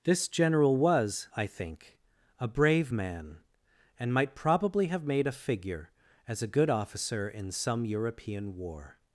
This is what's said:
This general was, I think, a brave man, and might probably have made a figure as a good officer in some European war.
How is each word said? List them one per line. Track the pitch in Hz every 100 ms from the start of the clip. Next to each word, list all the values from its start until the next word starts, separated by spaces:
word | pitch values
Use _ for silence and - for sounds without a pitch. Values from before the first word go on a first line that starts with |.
This | - 180 -
general | - 165 156 143 131
was, | 165 160 104 95 -
I | - 101
think, | - 87 80 - _ _ _ _ _
a | 120
brave | 127 151 160 139
man, | 117 92 85 78 80 _ _ _ _ _ _
and | 120
might | 123 135 -
probably | 156 170 202 196 185
have | 180 147
made | 139 139
a |
figure | 127 - 110 92 82 76 _ _ _ -
as | 113
a | 110
good | 143 151
officer | 113 101 - - 110 101
in | 107 95
some | 92 - 117 113
European | 107 113 113 - 101 101 90
war. | 87 78 71 - _